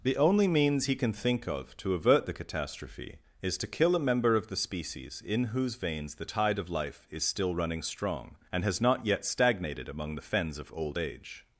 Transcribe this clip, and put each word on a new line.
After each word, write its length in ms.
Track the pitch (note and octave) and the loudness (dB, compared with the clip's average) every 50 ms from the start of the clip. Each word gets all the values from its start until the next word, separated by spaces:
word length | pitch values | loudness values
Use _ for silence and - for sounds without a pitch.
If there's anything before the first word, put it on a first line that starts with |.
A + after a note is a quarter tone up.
| - | 0
The 140 | C3 - | 0 2
only 300 | - C#3+ E3+ G3+ G#3 G3+ | 4 4 6 6 6 4
means 380 | F#3+ E3 D3+ D3 C#3+ C#3+ C#3 - | 6 6 4 4 4 4 2 2
he 100 | - C3+ | 0 0
can 180 | - B2+ A2+ G#2 | 2 2 0 0
think 340 | - - B2 B2 A#2+ - | 0 0 0 0 2 0
of 300 | F#2 D2+ C#2 C2 - - | -2 -4 -4 -4 -10 -14
to 160 | - - F#2+ F#2 | -6 0 0 0
avert 320 | E2 E2 A#2 C#3 C#3+ - | 4 6 6 6 6 6
the 80 | - | -2
catastrophe 880 | E2+ - - - - D#2+ C#2+ - - - - - - - - - - - _ _ _ _ | -6 -6 -8 -6 -4 -4 -4 -4 -6 -10 -12 -12 -10 -12 -12 -12 -14 -18 _ _ _ _
is 160 | - F#2+ - | -4 -4 -2
to 100 | - - | -2 -6
kill 280 | - - - D#3 F3 F3+ | -8 2 2 4 4 4
a 40 | E3+ | 2
member 360 | D3 C3 B2 B2 A#2 A#2 A2+ | 2 2 2 4 4 4 4
of 120 | A2 - | 4 2
the 80 | - G2 | -2 -4
species 680 | - - - G2 F2 D#2+ - - C#2 C2 C2 - - - | -6 -4 -4 -4 -6 -6 -6 -10 -10 -12 -12 -14 -12 -4
in 200 | - G#2 A#2+ B2 | -2 0 0 0
whose 300 | A2 A2 C3 C3 B2 G#2+ | 0 0 -2 -2 -2 -4
veins 400 | - F#2+ E2+ D#2+ D2+ D2+ D2 - | -4 -4 -4 -2 -4 -6 -8 -8
the 100 | - E2 | -10 -10
tide 360 | - - A2 G#2+ G#2+ G#2 G2 | -6 -2 0 2 2 0 0
of 100 | F2 F2 | -2 -2
life 380 | F2 D#2 D2+ C#2+ - - _ _ | -2 -2 -2 -4 -6 -12 _ _
is 140 | D#2 D#2+ - | -8 -4 -4
still 320 | - - - F#2+ F#2 F2 | -4 -2 0 0 0 0
running 260 | E2+ E2+ E2 E2 D#2+ | 0 0 -2 -2 -4
strong 540 | C#2 - - - G#2 G2 E2+ C2+ A1 G1+ - _ _ _ | -6 -8 -6 -4 -2 -2 -2 -4 -6 -12 -18 _ _ _
and 120 | - F#2 F2+ | -4 -2 0
has 160 | G#2 F2 - | 0 0 2
not 280 | A2+ B2 C3 - A2+ | 2 2 2 2 2
yet 180 | G#2+ G2 - - | 0 0 0 0
stagnated 640 | - - - B2+ B2 A#2 F#2 F2+ D#2 C#2+ - C2 C#2 | -6 0 4 4 4 4 2 -2 -4 -4 -6 -8 -8
among 260 | D2 D2+ D2+ D2+ D2+ | -6 -6 -6 -6 -6
the 60 | C#2+ | -8
fens 380 | - - - G2+ F2 D#2 D2 D2+ | -6 -2 0 0 0 0 -4 -8
of 120 | C#2+ - | -10 -8
old 280 | - E2 D#2+ D2+ C#2+ | -4 -4 -4 -2 0
age. 480 | F2 E2 C#2+ A#1+ B1+ - - - - - _ _ | -2 -2 -4 -6 -10 -14 -16 -16 -16 -18 _ _